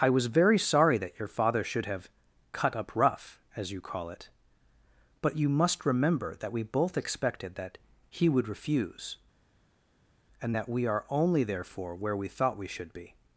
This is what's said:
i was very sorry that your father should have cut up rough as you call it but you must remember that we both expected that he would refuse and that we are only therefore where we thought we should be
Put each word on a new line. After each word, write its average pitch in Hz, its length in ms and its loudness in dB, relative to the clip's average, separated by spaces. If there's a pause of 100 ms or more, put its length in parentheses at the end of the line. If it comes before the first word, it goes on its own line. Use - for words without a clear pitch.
i 131 60 6
was 127 160 4
very 170 320 6
sorry 151 400 4
that 92 220 -6
your 107 80 -4
father 113 360 0
should 113 220 -2
have 98 240 -6 (440)
cut - 220 0
up 110 200 -8
rough - 440 0 (160)
as 95 160 -6
you 95 100 -8
call 87 280 -8
it - 200 -14 (920)
but 156 160 0
you 147 140 2
must 156 360 2
remember 127 500 0
that 107 180 -8
we 113 100 -2
both 156 320 -2
expected - 600 -4
that 92 220 -10 (320)
he 170 200 2
would 127 180 2
refuse 110 680 -4 (1200)
and 117 160 -2
that 110 120 -4
we 120 200 -2
are 107 200 -2
only 156 360 2
therefore 90 500 -6
where 104 220 -2
we 98 120 -4
thought 131 300 -2
we 98 80 -8
should 87 280 -12
be - 200 -14 (220)